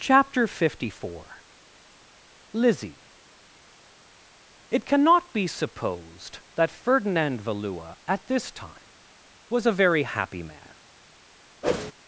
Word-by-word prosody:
CHAPTER 270 -3 +5
fifty 150 - -2
four 85 -2 -12 1.1
Lizzie 235 +1 0 1.6
It - - +1
cannot 335 +5 +5
be 210 -5 0
supposed 85 - -6 0.2
that 165 -1 +3
Ferdinand 180 - +1
Valua 100 -6 -7
at 190 +2 -1
this 260 -1 -2
time - - -16 0.6
was 245 0 0
a 210 -4 +2
very 175 -5 +6
happy 95 -9 -4
man. 75 -3 -17
165 Hz, 95 wpm, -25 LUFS, -, 1.6 s, very